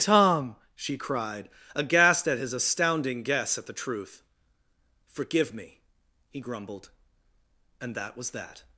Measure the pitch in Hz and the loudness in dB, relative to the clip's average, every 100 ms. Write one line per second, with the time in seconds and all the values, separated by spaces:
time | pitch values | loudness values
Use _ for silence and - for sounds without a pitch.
0 | - 208 190 165 127 107 _ - - 135 | 6 8 8 4 -2 -12 _ -12 -8 -6
1 | - 131 110 104 95 - - - 143 170 | -4 -4 -4 -8 -14 -20 -8 -4 2 6
2 | 175 170 165 123 127 123 - - 165 160 | 8 6 0 -2 -2 -2 -2 0 0 0
3 | 131 120 117 139 107 - - 110 - 110 | -2 -4 -2 -2 -2 -6 -6 -10 -6 -6
4 | 95 - _ _ _ _ _ _ _ _ | -8 -16 _ _ _ _ _ _ _ _
5 | _ - 139 165 151 110 85 _ _ _ | _ -10 -2 0 0 -4 -16 _ _ _
6 | _ _ _ 143 117 113 101 101 - _ | _ _ _ -12 -10 -10 -10 -12 -14 _
7 | _ _ _ _ _ _ _ _ 123 110 | _ _ _ _ _ _ _ _ -8 -6
8 | 101 - 123 117 87 - - | -8 -8 -10 -10 -12 -18 -20